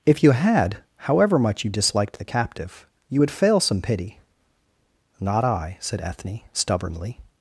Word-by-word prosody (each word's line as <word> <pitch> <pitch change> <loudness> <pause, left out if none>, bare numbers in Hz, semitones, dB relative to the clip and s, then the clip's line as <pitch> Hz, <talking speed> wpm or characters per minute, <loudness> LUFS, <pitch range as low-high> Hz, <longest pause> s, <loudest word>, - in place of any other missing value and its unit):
If 150 +1 +4
you 150 - +10
had, 195 - +2 0.2
however 205 -4 +3
much 110 -6 0
you 110 - -3
disliked 100 0 0
the - - -12
captive, - - -6 0.2
you 140 +2 +1
would 145 0 +4
fail 200 +1 +4
some 100 - +1
pity." 90 -1 -5 1.0
"Not 100 +3 -1
I," 95 -8 -2
said - - -5
Ethne, 100 +4 -9
stubbornly. 90 +5 -3
110 Hz, 155 wpm, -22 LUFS, 100-145 Hz, 1.0 s, you